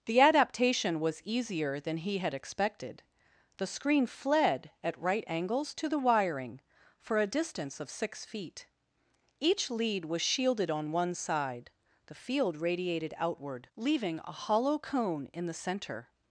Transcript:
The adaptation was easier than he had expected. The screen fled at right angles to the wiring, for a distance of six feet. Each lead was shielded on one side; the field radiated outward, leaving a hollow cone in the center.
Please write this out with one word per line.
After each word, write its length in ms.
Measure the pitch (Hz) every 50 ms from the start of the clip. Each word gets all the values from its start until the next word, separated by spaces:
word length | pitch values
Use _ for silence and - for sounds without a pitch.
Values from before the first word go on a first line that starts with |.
| _
The 140 | - 226 247
adaptation 800 | 269 302 311 302 247 - - - 247 247 247 - - 190 165 156
was 220 | 156 160 156 - _
easier 560 | 196 220 247 240 214 196 156 156 139 135 147
than 180 | 143 165 160
he 200 | 165 160 202 202
had 160 | 185 185 160 139
expected. 680 | 135 - - - - 196 214 208 _ - - - - _ _ _ _ _ _ _ _ _ _ _
The 100 | - 190
screen 380 | 185 - - - 190 - 285 254
fled 640 | - - - - 269 294 311 294 190 139 123 - 156 _ _ -
at 140 | 170 -
right 260 | 123 160 180 196 226 -
angles 460 | - 165 165 180 185 226 269 294 - -
to 120 | - -
the 120 | 294 302 294
wiring, 640 | 262 247 233 214 196 180 151 135 131 120 110 135 _ _ _ _ - - _
for 200 | _ _ - 226 214
a 80 | 214
distance 520 | 196 208 294 330 - - - 147 139 - -
of 100 | 151 -
six 360 | - - 226 - - - -
feet. 420 | - - 214 180 - _ - - _ _ _ _ _ _ _ _ _ _ _ _ _ _ _
Each 300 | 269 320 403 - - -
lead 360 | 240 220 233 220 208 190 160
was 160 | 151 165 165
shielded 480 | - - - - 262 254 254 214 185 160
on 220 | 156 151 151 151
one 240 | 156 170 175 180 175
side; 560 | - - - 170 151 143 135 123 123 - - _ _ _ _ _ _ _
the 100 | - 151
field 420 | - - - 254 285 262 190 156
radiated 560 | 151 165 170 175 175 185 180 170 165 160 151 156
outward, 520 | - 165 170 - - 139 143 131 123 127 _ _
leaving 440 | - 226 285 311 277 220 175 160 156 -
a 60 | 165
hollow 460 | 156 - - - 214 220 254 277 302
cone 520 | 294 - - - 254 233 190 165 147 135 - -
in 120 | 170 175
the 80 | 170 160
center. 560 | - - 185 185 202 - - 127 110 117 _ _ _ _ _